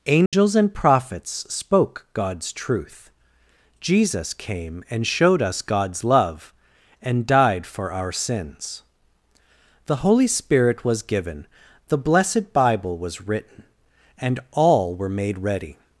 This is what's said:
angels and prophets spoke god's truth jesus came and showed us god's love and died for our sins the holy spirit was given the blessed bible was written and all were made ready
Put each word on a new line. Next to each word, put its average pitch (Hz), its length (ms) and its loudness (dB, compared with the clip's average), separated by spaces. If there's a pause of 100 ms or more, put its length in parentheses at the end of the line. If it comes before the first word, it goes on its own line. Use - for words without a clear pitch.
angels 190 480 4
and 208 180 4
prophets - 720 0
spoke - 640 -2
god's 92 380 -6
truth - 600 -8 (680)
jesus 175 540 0
came 87 560 -10
and 113 160 -4
showed 175 380 2
us 92 180 -4
god's 98 420 -4
love 107 520 0 (480)
and 120 240 -2
died 120 400 2
for 95 240 -8
our 92 200 -6
sins - 720 -8 (1040)
the 147 120 -2
holy 226 280 4
spirit 123 580 2
was 113 200 0
given 82 420 -6 (440)
the 147 100 0
blessed 185 520 0
bible 107 460 2
was 87 300 -8
written - 340 -8 (580)
and 127 200 -2 (140)
all 127 420 4
were 95 120 -4
made 101 300 -4
ready 92 400 -4 (240)